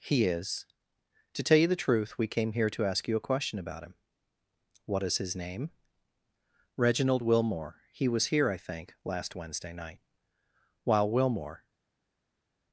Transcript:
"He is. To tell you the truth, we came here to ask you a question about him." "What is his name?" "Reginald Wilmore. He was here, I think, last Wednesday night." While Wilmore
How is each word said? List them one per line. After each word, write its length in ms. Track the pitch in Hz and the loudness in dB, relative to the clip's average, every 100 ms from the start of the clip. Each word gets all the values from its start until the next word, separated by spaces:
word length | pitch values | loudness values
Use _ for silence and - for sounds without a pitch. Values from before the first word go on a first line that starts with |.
"He 220 | - 135 | 2 2
is. 400 | 98 85 101 - - _ _ _ _ _ _ | 4 0 -4 -10 -12 _ _ _ _ _ _
To 80 | - | -8
tell 140 | 120 156 | 4 6
you 100 | 170 | 6
the 180 | 180 | 2
truth, 320 | - 113 107 - | 2 2 2 -2
we 80 | |
came 280 | 110 - 113 | -2 0 -2
here 180 | 110 110 | 0 -2
to 140 | - | 0
ask 220 | 101 92 - | -2 0 -2
you 80 | |
a 120 | 110 - | -2 0
question 320 | 135 - 104 | -2 -2 -6
about 240 | 87 78 | -8 -10
him." 100 | 82 - _ _ _ _ _ _ _ _ | -14 -20 _ _ _ _ _ _ _ _
"What 180 | - 98 | -4 -2
is 160 | 95 - | -2 -4
his 160 | 92 | -4
name?" 340 | 90 90 95 156 _ _ _ _ _ _ _ _ _ _ | -6 -8 -8 -8 _ _ _ _ _ _ _ _ _ _
"Reginald 480 | - 120 120 131 131 | 2 2 4 2 2
Wilmore. 600 | 117 117 113 87 78 - _ | 4 4 4 -2 -6 -12 _
He 160 | - 131 | -2 0
was 200 | 117 - | 2 0
here, 220 | 151 131 | 2 0
I 80 | 92 | -2
think, 380 | - 82 82 _ | -8 -10 -12 _
last 320 | - 92 - | -6 -6 -6
Wednesday 380 | 95 82 - 85 | -10 -8 -10 -10
night." 260 | 85 80 - _ _ _ _ _ _ _ _ | -10 -12 -14 _ _ _ _ _ _ _ _
While 260 | - 107 104 | 2 2 4
Wilmore 540 | 120 131 107 73 80 _ _ _ _ _ _ _ _ _ _ _ | 2 2 0 -6 -12 _ _ _ _ _ _ _ _ _ _ _